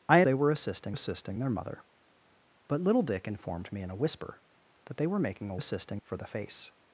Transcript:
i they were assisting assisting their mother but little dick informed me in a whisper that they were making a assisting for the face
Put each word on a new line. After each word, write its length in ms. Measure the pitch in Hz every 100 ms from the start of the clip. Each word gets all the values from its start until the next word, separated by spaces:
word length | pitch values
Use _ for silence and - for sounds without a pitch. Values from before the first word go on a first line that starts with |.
| -
i 120 | 165
they 100 | 160
were 160 | 135 143
assisting 460 | 151 - 92 -
assisting 480 | 101 - 90 - 101
their 120 | 135
mother 320 | 95 - - - _ _ _ _ _ _ _ -
but 120 | 143
little 220 | 185 240
dick 260 | 156 95 -
informed 440 | 104 - 87 87
me 100 | 101
in 80 | 92
a 60 | 95
whisper 440 | 156 - - - _ _ _ _ -
that 100 | 135
they 100 | 156
were 120 | 202
making 320 | 123 98 104
a 60 | 95
assisting 460 | - 101 - 101
for 140 | - 92
the 100 | 98
face 460 | 110 104 - - _ _